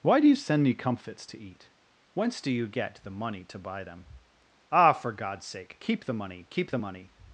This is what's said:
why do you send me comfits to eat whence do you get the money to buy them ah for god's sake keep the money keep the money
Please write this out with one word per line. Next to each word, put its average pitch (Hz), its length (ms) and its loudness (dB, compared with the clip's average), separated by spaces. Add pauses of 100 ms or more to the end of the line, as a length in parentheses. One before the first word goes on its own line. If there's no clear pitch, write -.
why 214 160 6
do 302 80 8
you 285 80 8
send 151 280 2
me 131 100 6
comfits - 540 -4
to 110 120 -16
eat 98 300 -20 (460)
whence 233 260 -2
do 139 100 -2
you 120 160 0
get 104 360 -6
the 98 80 -12
money 101 320 -8
to 98 160 -16
buy 95 240 -10
them 87 240 -16 (680)
ah 165 220 8
for - 180 -4
god's 101 340 -8
sake - 360 -14
keep - 240 -4
the 127 80 -4
money 92 360 -8
keep 180 220 -6
the 135 80 -4
money 95 380 -8 (200)